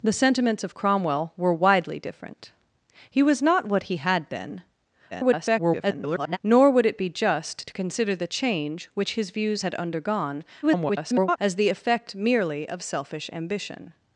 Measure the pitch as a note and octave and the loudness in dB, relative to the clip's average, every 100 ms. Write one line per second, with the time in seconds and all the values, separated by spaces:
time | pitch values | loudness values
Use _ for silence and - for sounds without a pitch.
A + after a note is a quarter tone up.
0 | G#3+ - C4 C4 A#3+ A3 F#3 - G3 G3+ | 0 2 2 4 2 0 -6 -2 2 2
1 | E3+ C#3+ E3 - F3+ E3 F#3+ F#3+ E3+ D3 | 2 -2 -4 0 0 4 4 4 2 -8
2 | - - - - - _ _ _ _ _ | -10 -12 -18 -18 -20 _ _ _ _ _
3 | - C4 C#4+ C4+ C#4+ F#4 G#3+ G3 - F3 | -4 2 4 4 4 2 2 -2 0 -4
4 | D#3+ F3+ - G#2 G#2+ F#3 _ _ _ _ | 0 0 -2 -10 -8 -12 _ _ _ _
5 | _ - B3+ D#3+ A#3 A3+ E3+ E3 G3+ C#3+ | _ 0 2 2 2 2 2 2 0 -4
6 | C#3+ E3 D3 F3+ G#3 A#3+ C#4 B3+ A3 - | -4 -4 -4 -2 4 6 8 6 2 0
7 | F#3 - G#3+ D#3 - - - - F#3 G3+ | -6 0 0 0 -4 -14 -12 -6 -4 -2
8 | G#3 F3+ F3 - C4 F3+ D3 E3 - - | -2 -2 -4 -2 -2 0 -2 -6 -8 -4
9 | G3 - G3 G#3+ G#3+ G#3 F#3+ - E3+ E3 | -2 -2 -4 -2 -2 -2 -4 -4 -4 -4
10 | D3+ G#3+ D3 C#3+ - - D4 C#4 D#3 - | -2 -2 -2 -6 -10 -4 0 2 2 -2
11 | D#3+ B3 - F4 G3+ F3+ G#3 F#3 - A#3+ | 0 0 2 2 0 2 0 0 -2 -2
12 | - G3 G#3+ B3 F3 D3 D3+ F3+ - D#3+ | -4 -4 0 2 0 -4 -8 -10 -6 -6
13 | C#3 D#3 - E3 E3 G3+ - - - _ | -6 -10 -10 -10 -6 -6 -8 -14 -18 _
14 | _ | _